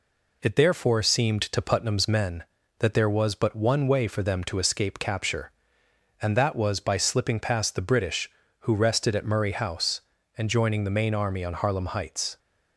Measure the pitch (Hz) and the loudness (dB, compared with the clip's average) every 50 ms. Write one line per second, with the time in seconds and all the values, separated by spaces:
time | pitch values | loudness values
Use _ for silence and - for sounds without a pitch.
0 | _ _ _ _ _ _ _ _ - 117 - - 143 180 175 - - 123 117 110 | _ _ _ _ _ _ _ _ -2 2 4 6 4 4 4 2 2 2 2 2
1 | 104 - - - 120 110 107 104 - - - - - - 127 104 113 113 107 98 | 2 2 2 2 2 2 2 0 -2 -2 -2 -4 0 2 0 0 2 -2 0 0
2 | - - 107 110 101 92 85 82 - _ _ _ _ _ _ _ - 110 - 120 | 0 2 2 0 0 -2 -4 -8 -12 _ _ _ _ _ _ _ -2 2 2 2
3 | 110 104 104 107 107 107 101 _ 117 107 - 110 107 117 135 147 139 131 139 135 | 2 4 2 2 0 0 0 _ -2 -2 0 0 0 0 2 2 2 2 2 2
4 | 120 101 - 107 95 101 95 92 90 - - 95 92 - - - 104 98 - - | 2 -2 -2 -2 0 0 0 -2 -2 -4 -2 -2 0 -2 0 0 -2 -4 -4 -4
5 | - - 101 95 - - - 76 67 - _ _ _ _ _ _ _ _ _ _ | -4 -4 -4 -2 -4 -4 -4 -6 -8 -12 _ _ _ _ _ _ _ _ _ _
6 | _ _ _ _ - 107 104 117 135 156 - 117 107 104 101 - _ 110 101 95 | _ _ _ _ -2 0 2 2 2 0 0 0 0 0 0 0 _ 0 0 0
7 | - - - 127 117 - 117 107 - - 120 113 104 - - - 95 - 127 120 | 0 0 0 0 0 0 -4 -2 -2 -2 -2 0 0 -2 -4 -6 -2 0 0 0
8 | 98 80 - - - - _ _ _ _ _ _ - - 113 98 110 113 110 - | 0 -2 -4 -6 -8 -10 _ _ _ _ _ _ -2 -2 2 2 2 2 2 2
9 | - 123 101 101 - 110 107 107 107 101 92 - 104 90 82 - - - - - | 0 0 -2 0 -2 0 0 0 0 -2 -2 -4 -4 -6 -4 -4 -4 -4 -4 -6
10 | _ _ _ _ _ _ _ - 113 107 113 117 113 110 107 104 101 98 98 107 | _ _ _ _ _ _ _ -6 -4 0 2 2 2 2 0 0 -2 0 0 0
11 | 110 110 107 104 104 98 95 92 87 87 85 - - 104 98 92 92 87 - 107 | 0 0 0 0 -2 -2 -2 -2 -4 -4 -4 -2 -2 0 0 -2 -4 -2 -4 -4
12 | 85 - _ - - - - _ _ _ _ _ _ _ _ | -6 -6 _ -6 -6 -6 -8 _ _ _ _ _ _ _ _